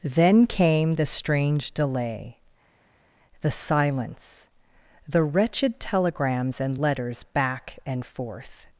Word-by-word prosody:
"Then 175 - +6
came 160 -6 +3
the 155 -1 +1
strange 145 0 0
delay, 120 -5 -3 1.1
the 150 - 0
silence, 145 -5 -1 0.6
the 165 +3 +3
wretched 220 - +1
telegrams 135 - -1
and 135 0 -3
letters 130 -5 -2
back 130 -3 -2
and 125 -2 -5
forth. 120 -4 -12
145 Hz, 100 wpm, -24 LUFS, 130-160 Hz, 1.1 s, Then